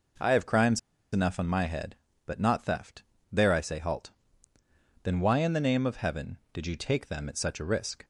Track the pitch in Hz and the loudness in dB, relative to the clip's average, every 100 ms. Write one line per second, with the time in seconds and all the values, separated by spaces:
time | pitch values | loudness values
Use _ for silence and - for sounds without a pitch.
0 | _ _ 113 127 - 110 117 113 _ _ | _ _ 2 2 4 4 4 2 _ _
1 | _ 101 92 - 87 90 85 80 82 - | _ 2 2 0 0 0 0 -4 -8 -14
2 | _ _ - - 107 120 - 80 - - | _ _ -10 -2 0 0 -2 -4 -6 -20
3 | _ _ _ 98 104 82 - 78 85 76 | _ _ _ 2 4 4 0 -6 -4 -6
4 | - _ _ _ _ _ _ _ _ _ | -8 _ _ _ _ _ _ _ _ _
5 | - 90 95 131 165 165 139 127 131 - | -2 2 2 2 2 0 0 2 0 -2
6 | 90 76 - 90 _ - 82 82 - 139 | -4 -4 -8 -12 _ -8 -6 -6 -2 -2
7 | - 76 73 - 87 - 80 104 - - | -2 -8 -6 -4 -6 -6 -2 -2 -2 -12